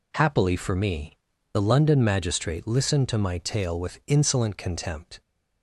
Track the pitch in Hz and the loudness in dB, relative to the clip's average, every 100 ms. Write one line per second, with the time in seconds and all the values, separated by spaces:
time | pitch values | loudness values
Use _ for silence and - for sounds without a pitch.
0 | _ - 151 - 92 90 - 92 101 80 | _ 0 2 4 0 0 -2 -2 -2 -4
1 | 78 _ _ _ _ 107 101 127 151 143 | -10 _ _ _ _ -2 2 4 4 4
2 | 110 98 85 - - 80 - 123 - 147 | 4 2 -2 -4 -6 -6 -2 -2 0 0
3 | 127 110 95 87 - 110 90 85 90 - | 0 0 -2 -2 -4 -4 -2 -4 -6 -10
4 | - 147 147 131 110 - 95 85 - 76 | 0 2 2 0 -2 -4 -6 -6 -6 -8
5 | - - _ _ _ _ | -12 -20 _ _ _ _